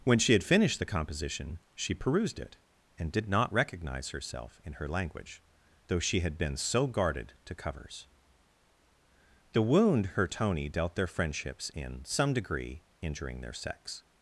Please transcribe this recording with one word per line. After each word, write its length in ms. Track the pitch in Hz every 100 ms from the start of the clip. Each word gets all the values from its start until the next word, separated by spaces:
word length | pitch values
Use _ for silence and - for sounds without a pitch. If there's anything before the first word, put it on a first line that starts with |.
When 160 | - 120
she 140 | -
had 100 | 107
finished 360 | - 185 185 -
the 60 |
composition 720 | 98 90 76 73 73 - 67 82 _
she 180 | - -
perused 460 | - - 170 214 -
it, 180 | 62 - _ _ _ -
and 140 | 82
did 180 | 107 104
not 220 | 98 123
recognize 560 | 107 143 90 80 65 -
herself 500 | 71 - 62 60 -
in 100 | -
her 140 | 73 71
language, 560 | 87 87 - - - _ _ _ _ -
though 120 | 90
she 200 | - 98
had 160 | 82 76
been 200 | 78 69
so 300 | - 117 139
guarded 460 | 110 87 69 55 -
to 100 | -
covers 520 | 87 - 73 - - - _ _ _ _ _ _ _ _ _ _ _ _ _ _
the 80 | 117
wound 440 | 110 165 226 135 95
her 200 | - 90
Tony 420 | - 107 82 71
dealt 280 | 82 82 -
their 120 | 92
friendships 640 | - 82 - - 64 -
in 300 | 82 64 64
some 300 | 67 - 143
degree 500 | 123 90 71 62 71 _ _
injuring 400 | 82 73 69 64
their 120 | 60
sex. 500 | - - - - - _ _